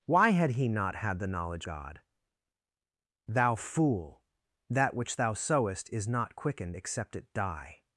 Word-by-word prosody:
Why 180 +9 +8
had 170 -7 +4
he 125 +1 +1
not 100 -4 0
had 95 -1 -3
the 100 - -4
knowledge 85 -3 -5
God? 75 -1 -10 1.3
Thou 120 0 +4
fool, 105 - 0 0.5
that 135 +2 +3
which 120 -1 -3
thou 110 - +1
sowest 110 -4 0
is 110 -3 -3
not 120 -1 -1
quickened 90 - -5
except 90 - -5
it - - -13
die. - - -5
110 Hz, 150 wpm, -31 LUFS, 95-130 Hz, 1.3 s, Why